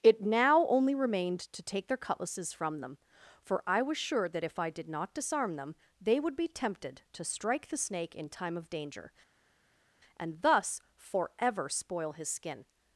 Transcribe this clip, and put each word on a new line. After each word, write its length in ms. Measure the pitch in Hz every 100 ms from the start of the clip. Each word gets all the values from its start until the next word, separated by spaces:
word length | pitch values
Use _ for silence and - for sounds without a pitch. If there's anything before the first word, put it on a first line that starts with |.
It 180 | 226 220
now 440 | 208 226 262 311 339
only 280 | 262 262
remained 460 | 277 254 196 180 180 -
to 100 | -
take 260 | - 190 -
their 100 | 170
cutlasses 560 | - - 175 - 170
from 280 | - 160 151
them; 160 | 127 139 _ _ - -
for 200 | - 190 -
I 160 | 196
was 160 | 269 311
sure 280 | - 277 175
that 160 | 165
if 140 | 160 -
I 140 | 165
did 180 | 156 160
not 240 | 156 185
disarm 440 | - - 302 226 151
them, 180 | 139 - _ _
they 200 | 202 262
would 160 | 320
be 120 | 277 339
tempted 560 | - 226 190 139 135 _
to 100 | -
strike 460 | 165 - 208 285 -
the 80 | 302
snake 380 | - 180 170
in 120 | - 151
time 300 | - 175 170
of 120 | 165
danger, 420 | 160 147 104 - _ _ _ _ _ _ _ _ _ -
and 260 | - 165 160
thus 400 | 285 262 - - _
forever 720 | _ - 190 170 - 247 196 139
spoil 440 | - - 175 156
his 180 | 156 156
skin. 360 | - 165 131 131 _ _